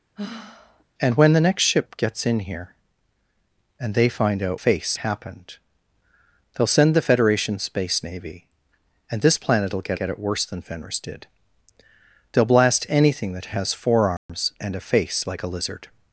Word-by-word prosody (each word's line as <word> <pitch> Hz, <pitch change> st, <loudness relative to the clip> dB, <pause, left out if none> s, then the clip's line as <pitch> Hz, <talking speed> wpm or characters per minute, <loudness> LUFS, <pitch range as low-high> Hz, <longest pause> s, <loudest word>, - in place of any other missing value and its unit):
And 130 Hz, -4 st, +1 dB
when 155 Hz, +1 st, +7 dB
the 160 Hz, -, +5 dB
next 185 Hz, +4 st, +3 dB
ship -, -, +2 dB
gets 110 Hz, -1 st, -3 dB
in 115 Hz, -2 st, 0 dB
here 90 Hz, -2 st, -11 dB, 1.1 s
and 115 Hz, -4 st, -6 dB
they 120 Hz, +2 st, +4 dB
find 105 Hz, -4 st, -1 dB
out 95 Hz, -1 st, -4 dB
face -, -, 0 dB
happened, -, -, -8 dB, 1.0 s
they'll -, -, +1 dB
send 155 Hz, +2 st, +5 dB
the 165 Hz, -, +5 dB
Federation 110 Hz, -6 st, +2 dB
Space 95 Hz, -2 st, -2 dB
Navy, 85 Hz, 0 st, -12 dB, 0.6 s
and 115 Hz, -2 st, -5 dB
this 155 Hz, +1 st, +5 dB
planet'll 100 Hz, -6 st, -1 dB
get 95 Hz, -2 st, -5 dB
get 95 Hz, +1 st, -5 dB
it 95 Hz, -, -7 dB
worse 105 Hz, 0 st, -2 dB
than 90 Hz, -3 st, -9 dB
Fenris 80 Hz, -1 st, -7 dB
did. -, -, -14 dB, 1.1 s
They'll 120 Hz, -, +5 dB
blast 125 Hz, +1 st, +5 dB
anything 145 Hz, -8 st, +2 dB
that 90 Hz, +1 st, -10 dB
has 100 Hz, 0 st, -3 dB
four 115 Hz, -4 st, +2 dB
arms 85 Hz, -1 st, -4 dB
and 100 Hz, -2 st, -7 dB
a 95 Hz, -, -8 dB
face -, -, 0 dB
like -, -, -8 dB
a -, -, -4 dB
lizard..." 90 Hz, 0 st, -7 dB
105 Hz, 160 wpm, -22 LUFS, 95-125 Hz, 1.1 s, when